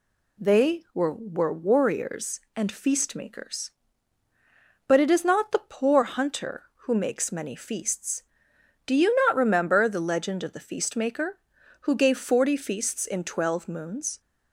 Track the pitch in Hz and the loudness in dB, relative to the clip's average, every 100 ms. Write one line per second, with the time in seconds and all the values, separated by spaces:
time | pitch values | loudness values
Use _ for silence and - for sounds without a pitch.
0 | _ _ _ _ 196 208 285 339 _ - | _ _ _ _ 4 4 4 0 _ -2
1 | 165 143 226 160 160 160 170 262 254 160 | -2 -2 -8 -2 -2 -2 2 4 4 0
2 | - - - - _ - 202 - 269 277 | -6 -8 -10 -12 _ -4 -4 -2 -2 0
3 | - - - - - - - _ _ _ | -4 -8 -12 -14 -12 -12 -12 _ _ _
4 | _ _ _ _ _ _ _ _ - 269 | _ _ _ _ _ _ _ _ 4 4
5 | 294 339 349 392 427 427 _ - 269 285 | 6 4 4 0 2 -2 _ -2 4 4
6 | 233 - 285 - - - _ _ - 220 | 2 -2 -4 -4 -10 -10 _ _ -2 0
7 | 170 - - 165 151 117 - 220 - - | 0 -4 -6 -6 -8 -12 -10 -6 -6 -6
8 | - - _ _ _ _ _ _ - 269 | -8 -10 _ _ _ _ _ _ 0 4
9 | 359 494 523 262 240 180 170 190 226 196 | 4 4 4 4 4 4 4 2 2 0
10 | 165 170 180 185 165 - - 180 - 233 | -2 -2 -2 -6 -8 -10 -12 -8 -6 -4
11 | 226 233 320 403 _ _ _ _ - 277 | -4 -4 -8 -8 _ _ _ _ -4 2
12 | 269 254 - 247 269 285 - 202 - - | 2 2 2 2 2 0 -4 -6 -6 -6
13 | - 190 175 - 165 170 - 165 160 240 | -6 -6 -6 -4 -2 -2 -6 -10 -10 -8
14 | - - _ _ _ | -8 -10 _ _ _